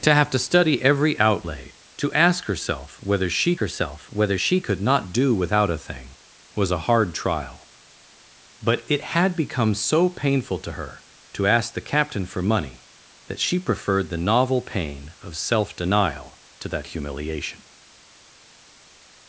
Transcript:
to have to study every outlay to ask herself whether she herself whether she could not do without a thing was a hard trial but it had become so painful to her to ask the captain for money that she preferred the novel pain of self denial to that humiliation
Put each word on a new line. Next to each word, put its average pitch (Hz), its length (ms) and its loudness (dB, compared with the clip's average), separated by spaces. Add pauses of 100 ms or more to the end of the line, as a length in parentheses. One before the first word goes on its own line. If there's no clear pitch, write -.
to 151 140 6
have 147 160 4
to 127 80 0
study 160 420 2
every 143 380 2
outlay 87 540 2 (240)
to - 140 -2
ask 170 340 2
herself 73 580 -4
whether 95 260 2
she 175 280 0
herself 82 540 -4
whether 101 240 2
she 180 240 2
could 95 220 -2
not 98 320 0
do 127 220 4
without 95 340 2
a 82 80 0
thing 65 380 -12 (400)
was 98 160 0
a 85 140 -2
hard 113 280 2
trial 73 540 -4 (960)
but 117 240 0
it 107 160 -2 (100)
had 175 240 2
become 117 380 0
so 170 340 2
painful 139 520 -2
to 85 100 -8
her 76 320 -10 (300)
to 98 120 0
ask 107 300 2
the - 140 -8
captain 143 360 -2
for 87 160 -6
money 90 440 -2 (420)
that 98 120 -8
she - 200 0
preferred 98 500 0
the 85 160 -4
novel 123 380 2
pain 73 580 -6
of 87 160 -12
self - 400 0
denial 90 640 0 (200)
to 98 100 -8
that 78 180 -4
humiliation 73 760 -8 (1700)